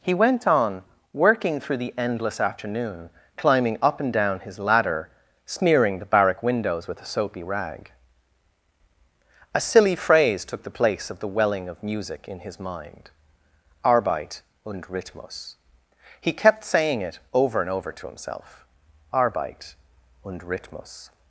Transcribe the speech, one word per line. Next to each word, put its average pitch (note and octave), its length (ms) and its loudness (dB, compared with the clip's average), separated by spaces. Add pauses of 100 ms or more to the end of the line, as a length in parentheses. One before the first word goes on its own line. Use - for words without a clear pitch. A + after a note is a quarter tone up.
He F3+ 140 -2
went A#3 320 2
on A2+ 340 2 (320)
working F3 460 2
through C3+ 180 -4
the B2 180 -4
endless A#2 440 -2
afternoon, G#2 680 -4 (280)
climbing B2+ 460 2
up D3 160 2
and C3+ 120 -2
down G2+ 280 0
his F#2+ 180 -14
ladder, G2+ 520 2 (360)
smearing B2 540 2
the G2 80 -12
barrack G2 340 4
windows G2+ 460 -2
with F2 140 -8
a - 40 -18
soapy G2 380 -4
rag. F2+ 480 -8 (1600)
A D3 80 0
silly G3+ 340 4
phrase C#3+ 480 4
took - 200 -10
the G2 140 -14
place A2 340 0
of F#2 80 -10
the G#2+ 80 -6
welling G2 420 0
of E2+ 140 -12
music G#2 440 -6
in F#2 120 -10
his F2+ 200 -14
mind: F2 520 -12 (760)
"Arbeit G2 560 2 (240)
und G2 240 -10
Rhythmus." - 680 -10 (640)
He - 140 -2
kept G#3+ 300 4
saying D#3 380 0
it F2 180 -6 (120)
over B2+ 300 2
and F2 80 -2
over F#2+ 220 -4
to - 160 -14
himself: - 580 -12 (480)
"Arbeit G#2+ 640 -2 (500)
und F#2 160 -10
Rhythmus." - 680 -12 (200)